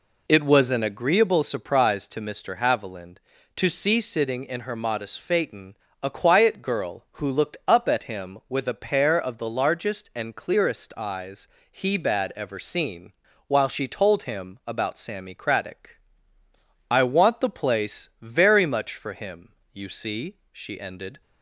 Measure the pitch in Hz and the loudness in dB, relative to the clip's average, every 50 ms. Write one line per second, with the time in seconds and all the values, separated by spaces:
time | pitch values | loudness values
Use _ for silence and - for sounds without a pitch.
0 | _ _ _ _ _ - 156 156 147 139 147 139 131 120 131 117 110 107 101 107 | _ _ _ _ _ 4 4 4 6 6 6 6 6 4 0 0 0 -2 -4 -4
1 | 117 135 170 208 220 180 185 160 147 - - 120 _ - 143 131 127 110 104 101 | -2 0 4 4 4 4 4 2 2 0 -4 -8 _ 0 4 4 4 4 2 0
2 | - - - 113 107 104 101 - - - 92 92 120 127 127 110 101 95 92 90 | -4 -10 -10 -8 -8 -6 -6 -6 -8 -8 -6 -2 0 0 0 0 -2 -12 -12 -12
3 | 87 87 90 _ _ _ _ _ _ _ _ - 185 175 - - - 202 220 233 | -14 -16 -20 _ _ _ _ _ _ _ _ -2 0 0 0 0 0 0 0 0
4 | 220 - - 160 143 131 127 123 135 - 127 120 120 127 120 110 117 113 110 101 | 0 0 0 0 0 0 -2 -6 -6 -8 -10 -10 -8 -8 -8 -4 -2 -2 -2 -2
5 | 101 - - - - - 175 170 160 - - 101 95 95 95 _ _ _ _ _ | -4 -8 -10 -12 -4 -2 0 0 0 -2 -10 -16 -16 -16 -20 _ _ _ _ _
6 | - 139 - - - 170 175 202 226 220 - - 123 - 120 107 95 87 90 - | -6 -6 -6 2 4 6 6 6 6 4 2 -2 -6 -4 -2 -2 -2 -6 -8 -12
7 | _ _ _ - 147 139 131 139 147 - - - _ - 214 240 - 156 123 110 | _ _ _ -4 -4 0 2 0 0 0 -4 -6 _ 4 4 4 4 2 0 0
8 | - - 113 101 95 92 95 104 _ _ 123 135 123 127 113 _ - - 151 135 | -2 -6 -6 -6 -6 -8 -12 -16 _ _ -4 -4 -2 -4 -6 _ -6 -2 0 2
9 | 139 151 165 170 - 127 120 110 117 113 113 127 131 151 170 170 - 208 214 - | 2 4 2 2 0 -4 -6 -4 -6 -4 -2 0 0 0 0 0 -2 -4 -4 -6
10 | - - _ 120 113 113 110 - - - 185 214 196 147 113 - - - - - | -10 -10 _ -8 -8 -8 -10 -12 -4 0 0 2 2 0 -2 -4 -8 -10 -8 -8
11 | 110 104 95 92 92 95 98 - - _ _ _ _ _ _ - - 190 101 92 | -6 -6 -6 -6 -8 -10 -12 -14 -16 _ _ _ _ _ _ -6 -2 -2 -2 0
12 | 139 131 107 101 95 95 - 104 104 95 101 92 - - - 180 160 117 90 85 | 0 0 0 0 -2 -4 -6 -10 -10 -10 -8 -8 -6 -4 -2 -2 -2 -2 -6 -10
13 | 90 90 _ _ _ _ _ _ _ _ 139 143 139 135 - - 139 127 - - | -16 -20 _ _ _ _ _ _ _ _ 2 2 2 2 0 -4 -4 -4 0 2
14 | 196 208 214 190 - - 110 98 92 92 95 - _ - 117 117 107 92 - - | 4 4 4 2 0 -6 -6 -6 -8 -10 -14 -12 _ -8 -4 -2 -4 -4 -4 -8
15 | - - 107 95 92 92 90 - - 147 139 117 92 82 - _ - - - _ | -10 -10 -10 -10 -10 -12 -14 -6 0 0 0 0 0 -4 -16 _ -20 -20 -20 _
16 | _ _ _ _ _ _ _ _ _ _ _ _ _ _ _ _ _ _ 120 131 | _ _ _ _ _ _ _ _ _ _ _ _ _ _ _ _ _ _ 2 4
17 | 131 123 131 160 185 226 226 - 269 233 - - - 135 117 107 107 107 - - | 4 4 6 6 6 6 4 2 -2 -2 -2 -2 0 2 2 2 0 -2 -4 -8
18 | - - _ _ 117 113 117 160 180 208 214 208 185 151 127 110 107 - - - | -8 -10 _ _ -18 -4 2 4 6 6 6 6 4 2 0 -4 -4 -6 -12 -10
19 | - 107 98 - 113 98 87 85 85 _ _ _ _ _ _ 98 98 95 - - | -10 -10 -8 -8 -10 -10 -10 -12 -18 _ _ _ _ _ _ -10 -8 -6 -6 -6
20 | - 110 107 110 139 185 - _ _ _ _ - - - 104 - 101 95 92 90 | -4 -4 -4 -4 -6 -8 -10 _ _ _ _ -14 -12 -10 -10 -10 -10 -12 -10 -10
21 | 95 95 131 - _ _ _ _ | -10 -10 -12 -14 _ _ _ _